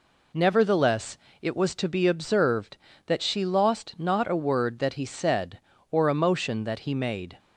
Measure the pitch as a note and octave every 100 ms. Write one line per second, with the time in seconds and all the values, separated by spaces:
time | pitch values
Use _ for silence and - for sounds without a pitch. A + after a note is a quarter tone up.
0 | _ _ _ D#3 F3+ G#3 G#3 F#3 C3 A2+
1 | - - _ _ D#3+ D#3 F#3 - F3+ F#3
2 | F3+ E3+ D#3 G#3+ D3 A2+ G#2 - _ -
3 | - E3+ - G#3 F#3 F#3+ G#3 A3+ - -
4 | E3+ G3 A#3 F3 C#3+ C3 A#2+ A#2 C3+ -
5 | C3 - E3+ A#2 F2+ - _ _ _ D#3+
6 | D#3 D3 E3+ F3+ - A2 A2 A2 - C3+
7 | B2+ G2+ F2 - _